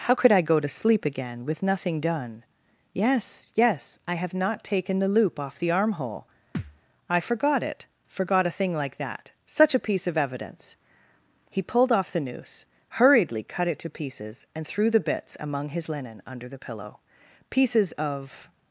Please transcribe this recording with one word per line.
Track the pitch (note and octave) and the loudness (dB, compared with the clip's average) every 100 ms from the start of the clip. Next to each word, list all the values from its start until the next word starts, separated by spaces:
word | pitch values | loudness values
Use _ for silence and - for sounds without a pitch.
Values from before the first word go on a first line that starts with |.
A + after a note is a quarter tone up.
"How | - | 2
could | B3+ B3 | 4 6
I | G3+ | 6
go | D#3+ D#3 | 4 2
to | C#3+ | 2
sleep | - A3+ A3 | 0 2 2
again | D3+ C#3 B2 A#2+ | 2 -4 -8 -8
with | B2+ D#3 | -6 -2
nothing | F#3+ F#3+ F3+ D#3 | -2 0 -2 -2
done? | D#3+ E3 A#2+ A2 _ _ _ _ _ | -2 -2 -6 -12 _ _ _ _ _
Yes, | - A3+ C4+ - - - | -2 0 0 -2 -10 -4
yes; | - A#3 D3+ - - - | 2 2 2 -6 -10 -6
I | |
have | F3 F3 | -4 -4
not | F#3 F#3+ A3 | -2 -2 -4
taken | - G3 F3+ F#3+ | -2 -2 0 0
the | G3 | 2
loop | G#3 G3+ - | 4 2 0
off | C#3 - | -10 -4
the | F3 | 0
armhole! | F3 G#3+ E3 B2+ F#2 - _ _ - - _ _ _ _ | 2 0 0 -4 -6 -12 _ _ -8 -8 _ _ _ _
I | F3 | 0
forgot | - A#3 C#4+ C#4 | 0 0 2 2
it, | B2+ - - _ _ | -2 -8 -14 _ _
forgot | - F3+ F#3+ | -6 2 2
a | F3 | 2
thing | - F#3+ | 0 -2
like | D#3+ C#3 - | 0 -4 -4
that! | C3 - - _ | -8 -8 -14 _
Such | - - D4+ | -10 4 6
a | B3 | 6
piece | - G3 F#3 | 0 0 0
of | D#3 | 0
evidence!" | C#3 B2+ G2+ - - - _ _ _ _ _ _ _ | -2 -4 -10 -12 -14 -14 _ _ _ _ _ _ _
He | - | -6
pulled | - A#3+ B3+ | 0 2 4
off | G#3+ F3+ | 2 2
the | E3 | -4
noose, | C3+ C3 - - - _ _ | -4 -8 -8 -10 -10 _ _
hurriedly | - B3+ C4+ D#3+ A2 | 4 6 6 4 -4
cut | - - F3 | -6 -4 -2
it | D3+ | -2
to | D#3+ | -6
pieces | - C#3+ - G#2+ A2 - | -6 -8 -6 -10 -10 -12
and | D#3+ | -10
threw | D#3 - A3+ | -6 0 2
the | G#3+ | 2
bits | D#3+ B2 - - | 2 -4 -4 -6
among | D3 C#3+ D3 | -4 -4 -4
his | E3 D#3+ | -6 -4
linen | D3 B2+ G#2+ | -6 -6 -12
under | - B2+ B2 | -12 -12 -10
the | C3 | -12
pillow. | - A2 G#2+ - _ _ _ _ _ | -10 -8 -10 -14 _ _ _ _ _
"Pieces | C4 C4 A3+ F3+ | 2 4 4 2
of | - D3+ C#3 C3+ - - _ _ | 0 -4 -4 -8 -16 -20 _ _